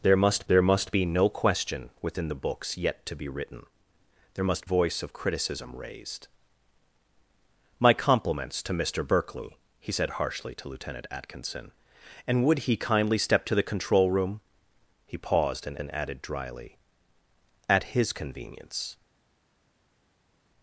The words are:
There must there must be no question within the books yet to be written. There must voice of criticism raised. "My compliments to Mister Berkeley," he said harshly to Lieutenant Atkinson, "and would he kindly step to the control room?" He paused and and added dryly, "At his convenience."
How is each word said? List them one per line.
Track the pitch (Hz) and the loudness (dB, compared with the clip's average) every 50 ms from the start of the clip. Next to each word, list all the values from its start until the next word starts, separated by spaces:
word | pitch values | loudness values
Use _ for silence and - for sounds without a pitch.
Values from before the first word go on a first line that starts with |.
There | - 95 98 | 6 6 6
must | 95 98 101 101 - - | 8 6 4 4 0 2
there | - 92 92 | 6 6 6
must | 92 92 95 95 - - | 8 6 4 2 2 0
be | - 98 92 | 0 0 0
no | 85 82 90 92 104 | 2 2 4 4 2
question | - - - 107 90 - - - - 67 60 58 _ _ | 2 2 2 2 2 2 -4 -6 -6 -8 -10 -14 _ _
within | - 85 - 90 85 76 | -6 -6 -4 -4 -4 -4
the | 76 67 | -4 -4
books | - 71 67 - - - - | -4 -4 -4 -4 -8 -10 -8
yet | 90 87 82 - _ _ | -2 -2 -2 -2 _ _
to | - 82 | -12 -10
be | 71 71 | -8 -10
written. | 69 67 71 69 - 62 57 - _ _ _ _ _ _ _ _ _ _ _ _ _ _ | -8 -6 -8 -8 -8 -10 -16 -16 _ _ _ _ _ _ _ _ _ _ _ _ _ _
There | - 95 | -2 0
must | 92 87 - - | 0 0 -2 -2
voice | - 92 90 87 85 - - - | 2 2 4 4 2 0 -6 -8
of | 82 | -10
criticism | - - - 98 85 80 - - 73 69 123 - 62 | -12 -6 -4 -4 -2 -2 -4 -4 -6 -8 -8 -12 -12
raised. | - 120 117 110 113 107 - - - - _ _ _ _ _ _ _ _ _ _ _ _ _ _ _ _ _ _ _ _ _ _ _ _ _ _ _ _ _ _ _ | -12 -12 -12 -12 -14 -14 -14 -14 -14 -16 _ _ _ _ _ _ _ _ _ _ _ _ _ _ _ _ _ _ _ _ _ _ _ _ _ _ _ _ _ _ _
"My | 120 120 | 6 6
compliments | 117 - - - 131 110 - 85 78 71 65 65 - - | 6 6 4 4 4 4 4 -2 -2 -2 -4 -6 -8 -10
to | - - | -4 -4
Mister | 90 85 85 - - 85 | -2 -2 -2 -2 -2 -4
Berkeley," | 76 71 - 87 - - - 64 58 - - _ _ _ _ _ | 0 2 2 2 2 -2 -12 -12 -12 -12 -16 _ _ _ _ _
he | - - | -8 -6
said | 98 - 85 76 | -2 -2 -2 -4
harshly | - - 78 67 - - - - 64 | -2 -4 -4 -4 -4 -8 -10 -10 -12
to | - - 71 | -10 -10 -10
Lieutenant | 67 65 - 76 67 60 - - | -10 -8 -10 -10 -10 -10 -10 -10
Atkinson, | - 67 - - - 67 - - - 65 55 - _ _ _ _ _ - - - - - - | -12 -12 -12 -12 -14 -12 -10 -10 -10 -10 -12 -12 _ _ _ _ _ -20 -20 -20 -20 -10 -4
"and | - 123 123 | 0 2 2
would | 123 147 160 139 | 4 4 2 2
he | - - 117 | 2 0 0
kindly | - - - 113 107 107 107 110 104 | 0 2 2 2 4 4 4 2 0
step | - - 110 - - | 2 2 2 2 2
to | - 110 | 2 0
the | 101 | 0
control | - - 107 95 - - 104 95 95 92 | 2 0 -4 -6 0 4 4 6 6 6
room?" | 92 95 95 92 101 104 _ _ _ _ _ _ _ _ _ _ _ _ _ | 4 0 0 0 -4 -8 _ _ _ _ _ _ _ _ _ _ _ _ _
He | _ - 87 | _ -12 -12
paused | - - 95 85 76 69 64 - - | -2 2 2 2 2 2 -2 -4 -8
and | 73 71 69 | -8 -8 -8
and | 73 69 | -8 -8
added | 69 73 73 69 69 67 | -6 -6 -6 -6 -8 -10
dryly, | - - 76 67 65 62 62 60 58 55 _ _ _ _ _ _ _ _ _ _ _ _ _ _ _ _ _ _ _ | -8 -6 -6 -6 -6 -8 -10 -12 -14 -16 _ _ _ _ _ _ _ _ _ _ _ _ _ _ _ _ _ _ _
"At | - 101 95 - - - | 2 2 2 2 0 0
his | 123 117 - | 0 0 0
convenience." | - - - 69 65 64 58 53 58 - - - - - - - - _ _ _ _ _ _ _ _ _ _ _ _ _ _ _ _ _ _ _ _ _ _ _ _ _ _ _ _ _ _ _ _ _ | -2 -8 -8 -8 -8 -10 -12 -12 -14 -16 -16 -12 -10 -10 -10 -10 -14 _ _ _ _ _ _ _ _ _ _ _ _ _ _ _ _ _ _ _ _ _ _ _ _ _ _ _ _ _ _ _ _ _